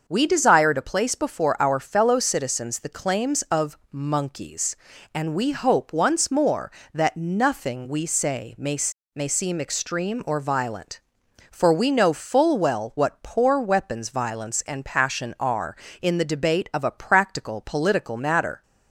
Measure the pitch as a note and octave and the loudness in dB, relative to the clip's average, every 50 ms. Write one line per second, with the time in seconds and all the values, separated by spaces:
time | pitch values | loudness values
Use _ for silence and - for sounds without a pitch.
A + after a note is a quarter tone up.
0 | _ _ D3+ A3+ D4 D#4 F#4 D#4+ - A#3+ F3+ D#3+ D#3 D#3 D3+ C3+ - - - F#3+ | _ _ 0 0 2 2 2 4 6 8 8 8 6 4 2 0 -4 -2 -2 -2
1 | A3 B3+ - _ D4+ C#4 - - D#3+ C#3+ - - C3+ C#3 C#3 C3+ - - - G3+ | 0 -2 -2 _ -6 -6 -2 0 0 0 2 2 2 0 0 -2 -4 -2 0 2
2 | A3 A#3+ A#3+ C4 - - - D#3 C#3 B2 - - A#2+ A#2 A#2+ - - D3 - - | 4 4 2 2 0 -2 -2 -2 -2 -2 -4 -4 -6 -8 -8 -8 -10 -12 -14 -6
3 | - F#3+ F#3 G#3 A#3+ C4+ D4 - - _ E3+ D#3 D#3 D3+ - _ _ _ - C#3 | -2 -2 0 0 0 -2 -2 -4 -2 _ 0 0 0 -2 -6 _ _ _ -10 -6
4 | C#3+ D3 D3+ D3 C#3+ C#3 - - G2 D2+ D#2 D#2+ - - - _ _ - - - | -2 0 0 0 -2 -4 -8 -12 -14 -14 -8 -6 -6 -6 -6 _ _ -20 -20 -20
5 | - _ - D3+ D#3 D#3+ D3+ F3 A#3+ C#4+ C#4 - - C4 G#3+ C#3 - - - D#3 | -20 _ -8 -6 -4 -2 -2 -2 -2 -2 -4 0 2 2 2 2 0 -2 0 0
6 | F3+ B3 D#4+ D#4+ - - C4 C#4+ D4+ A3 C3+ G#2 - - - - - - - D3+ | 2 2 2 0 -2 0 0 2 2 2 0 -2 -4 -10 -14 -20 -20 -10 -2 0
7 | D#3+ - - E3 E3 E3+ F#3 G3+ B3 C#4+ C4 - - C#3 A#2+ B2+ B2+ B2+ C#3+ D#3 | 0 0 0 -2 -4 -2 0 0 0 0 0 -2 -6 -6 -6 -6 -8 -4 -4 -4
8 | D#3+ E3 - - - D3 C3+ A#2+ A#2 A#2 A#2 - C3+ C#3+ D3 C#3 - - - _ | -4 -2 -2 -2 -2 -2 -2 -4 -8 -12 -12 -6 -4 -4 -2 -2 -4 -6 -6 _
9 | _ _ _ D3 C#3+ C#3+ - - G3 F3+ F3 E3 C#3 - - - - - E3+ E3+ | _ _ _ -6 -4 -2 -2 -2 -2 -2 -4 -4 -4 -4 -6 -6 -6 -4 -4 -4
10 | F3 G3 A3 B3 - D#3 D3+ D3 C#3 C#3+ C#3 C3+ B2+ A#2+ A2 F#2+ - _ - - | -4 -4 -6 -6 -4 -4 -4 -2 -2 -2 0 0 -2 -2 -6 -10 -14 _ -20 -20
11 | _ _ _ _ _ _ _ - - - - - - E3+ D#3+ D#3+ A3+ C#4 C#4 B3 | _ _ _ _ _ _ _ -20 -20 -20 -2 2 4 4 6 4 2 2 4 4
12 | G3+ E3+ D3+ - - - - C4 D#4 E4+ D#4 G#3+ E3+ C#3+ B2 G#2 G#2+ A#2 - D3 | 4 4 4 0 -8 2 4 4 4 4 4 2 2 0 0 0 -6 -6 0 0
13 | C#3+ - - _ - - - A3+ A#3+ C4 C#4 C#4+ B3 F#3+ F#3+ F#3+ - - A#2 A2+ | 0 0 0 _ -20 -4 0 2 4 4 4 2 2 2 0 0 0 -2 -8 -8
14 | A2+ - - C3 B2 A#2 A2+ A2+ A2 A2 A2+ - - - D3 C3+ C3+ - - D3 | -8 -6 -4 -2 -2 -2 -4 -6 -8 -6 -6 -6 -6 -6 -8 -8 -8 -2 0 0
15 | C3 C3 - - C3 A#2 - - C3 C3 A#2 G#2+ F2+ D#2+ - - - - - - | 2 2 0 -6 -8 -8 -6 -4 -2 -2 0 -2 -4 -6 -10 -14 -20 -20 -16 -4
16 | - F3+ F3 E3+ E3 D3 D#3+ C#3+ C#3 E3 D#3+ F3+ G3+ - - D3 C#3 A#2+ - _ | -2 0 0 0 0 -2 -2 0 0 0 0 0 -2 -4 -4 -2 -2 -2 -4 _
17 | - - G3 F#3+ G3 - _ - _ - A2 G#2+ _ - - D3+ D#3 F#3+ G#3 E3+ | 0 4 4 4 4 4 _ -10 _ -8 -10 -10 _ -4 -4 0 2 2 2 0
18 | - - A2+ A#2 C3 D3+ D#3+ E3+ - E2+ C2+ - _ _ _ _ _ _ | -2 -4 -8 -4 -2 0 0 0 0 -2 -8 -10 _ _ _ _ _ _